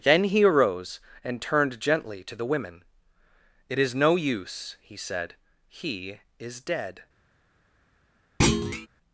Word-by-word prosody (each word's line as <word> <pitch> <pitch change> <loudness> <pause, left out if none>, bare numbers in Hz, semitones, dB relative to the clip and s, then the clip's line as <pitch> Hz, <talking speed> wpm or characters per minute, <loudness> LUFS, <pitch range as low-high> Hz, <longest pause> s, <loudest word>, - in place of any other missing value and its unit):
Then 155 +8 +7
he 205 +1 +4
arose 130 - +4 0.2
and 125 -2 -6
turned 140 -1 +1
gently 110 - -1
to - - -12
the 115 - -6
women. 105 - -4 0.9
"It 125 - -5
is 135 -2 +2
no 150 +5 +5
use," 130 - -4
he - - -20
said. - - -6 0.3
"He 95 +3 -8 0.2
is 120 +1 -11
dead." 130 - -6
125 Hz, 120 wpm, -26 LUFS, 110-150 Hz, 0.9 s, Then